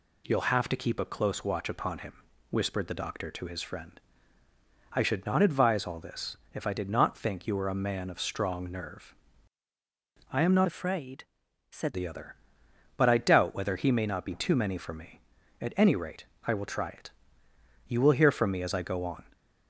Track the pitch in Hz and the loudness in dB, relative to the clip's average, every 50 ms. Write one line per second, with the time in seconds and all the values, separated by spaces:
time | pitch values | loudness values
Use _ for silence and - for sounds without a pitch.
0 | _ _ _ _ _ - 117 95 - - 123 123 120 - 135 - - 120 113 - | _ _ _ _ _ 0 0 0 2 2 0 0 2 0 -4 -2 0 -2 0 0
1 | 92 - - - 110 101 95 - - 101 92 85 - - 90 - - 92 85 - | -4 -6 -2 0 0 0 0 -2 -2 -2 -2 -2 -4 -6 -8 -4 -6 -6 -6 -6
2 | - - - - _ _ _ _ _ _ - 117 98 - - 107 92 - 90 - | -12 -14 -16 -18 _ _ _ _ _ _ -2 -2 -2 0 -2 -4 -4 -4 -4 -6
3 | - - - - - 80 - - - 85 87 85 - - - 85 82 87 - - | -6 -8 -8 -8 -10 -10 -8 -8 -10 -8 -8 -10 -8 -8 -10 -10 -10 -14 -20 -20
4 | _ _ _ _ _ _ _ _ _ _ _ _ _ _ _ _ _ _ - 135 | _ _ _ _ _ _ _ _ _ _ _ _ _ _ _ _ _ _ -2 -2
5 | 113 - 113 95 - 107 107 143 202 190 147 135 127 117 110 104 - 95 85 82 | 0 0 -2 -2 -2 -2 2 4 4 4 6 4 4 4 4 2 -2 -4 -8 -8
6 | 82 90 - - - - - _ _ - - 107 - 107 98 113 101 98 104 120 | -10 -12 -10 -10 -10 -10 -12 _ _ -12 -12 -6 -4 -4 -2 -2 -4 0 2 2
7 | 147 - - - - 113 98 90 - - 101 98 95 98 95 98 98 101 98 95 | 2 2 0 -4 -4 -4 -4 -2 -4 -2 -2 0 0 0 -2 0 -2 -2 -2 -4
8 | 90 92 87 - - - - - 104 95 90 90 90 90 90 92 82 78 85 - | -4 -6 -6 -6 -8 -6 -2 -2 -2 -2 -2 -4 -6 -6 -6 -8 -8 -10 -12 -16
9 | - - - _ _ _ _ - _ _ _ _ _ _ _ _ _ _ _ _ | -20 -20 -20 _ _ _ _ -20 _ _ _ _ _ _ _ _ _ _ _ _
10 | _ _ _ _ - _ - 135 160 180 190 185 190 175 - - - 180 196 170 | _ _ _ _ -16 _ 0 2 4 4 6 4 4 2 0 -4 -4 -4 -4 -4
11 | 135 127 131 - - _ _ _ _ _ _ _ _ _ - - - 147 120 92 | -6 -10 -12 -14 -16 _ _ _ _ _ _ _ _ _ -10 -4 -4 -4 -2 -2
12 | 90 85 80 - - - - _ _ _ _ _ _ _ _ _ _ _ _ - | -4 -4 -6 -10 -12 -14 -18 _ _ _ _ _ _ _ _ _ _ _ _ 4
13 | 131 123 120 117 - - 170 127 95 - - 98 98 101 95 - - 139 123 117 | 4 6 6 4 6 8 8 8 8 4 0 -4 -2 -2 -2 2 2 2 2 2
14 | 110 104 101 92 - - 87 - - - 165 127 107 98 95 87 - - 80 80 | 0 0 -2 -4 -4 -6 -8 -4 0 2 2 2 2 0 -2 -4 -6 -8 -10 -10
15 | 80 - - - _ _ _ _ _ _ _ _ - 120 - - 214 202 123 90 | -12 -16 -20 -20 _ _ _ _ _ _ _ _ -8 -4 2 4 4 6 4 2
16 | 85 80 - - - _ _ _ - - 113 101 101 - - - 90 85 - - | -2 -8 -10 -14 -20 _ _ _ -2 -2 -2 -2 -2 -4 -4 -4 -4 -4 -6 -14
17 | - - - _ _ _ _ _ _ _ _ - - _ _ _ - - 123 117 | -18 -20 -20 _ _ _ _ _ _ _ _ -20 -20 _ _ _ -8 -2 0 4
18 | 127 147 139 123 156 147 - - 117 98 95 90 90 90 - 92 90 - 92 90 | 6 6 6 8 6 4 6 4 0 0 0 -2 -4 -2 -2 -4 -2 -4 -4 -4
19 | 90 87 80 - - - - _ _ _ _ _ _ | -4 -6 -8 -10 -14 -20 -20 _ _ _ _ _ _